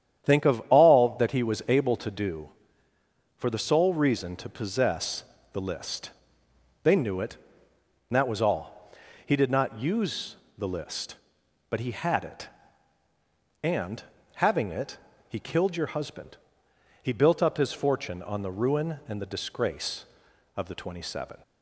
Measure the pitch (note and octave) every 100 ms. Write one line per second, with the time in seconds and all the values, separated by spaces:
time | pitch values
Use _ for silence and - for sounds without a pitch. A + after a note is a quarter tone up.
0 | _ _ - D3 D3 A2+ - C3+ E3 C3+
1 | A#2+ A2+ A#2 C3 A2+ G#2+ - C3+ C3 A2+
2 | A2+ G2 G2+ D#2+ D2 _ _ _ _ _
3 | _ _ _ _ B2+ A2 - D#3 F#3 E3
4 | C#3+ G#2+ F2+ F2+ G2+ - G#2 B2+ A#2+ F2
5 | - - - _ _ G2+ F#2+ D#2+ - -
6 | - - _ _ _ _ _ _ D#3 F#3+
7 | A#2 F#2 A2+ - - _ _ _ _ _
8 | _ B2 C3+ G#2 G#2+ E2 - - - -
9 | - - - C#3 C3+ C3+ C3 A2 C3 A3+
10 | F#3+ - - - _ - G2+ F2 - -
11 | - - _ _ _ _ _ A2 B2 G#2+
12 | E3+ B2 E2 - - _ _ _ _ _
13 | _ _ _ _ _ _ D#3 D#3 F2+ A2+
14 | - _ _ - F#3 F3+ G#2 E2+ C#3 -
15 | _ _ _ A2 - E3 F#3+ E3+ D3 D3+
16 | C#3+ - - - _ _ _ _ _ _
17 | - A2 D3 E3 E3 - C3+ - C#3+ C3
18 | - F2+ F2 G#2 G2 F#2+ B2 D3 D#3+ D3
19 | - G#2 G2 G2 - - A2 C#2+ - -
20 | - _ _ _ _ - F2+ F2+ F#2+ F2
21 | - D2+ C2 - _ _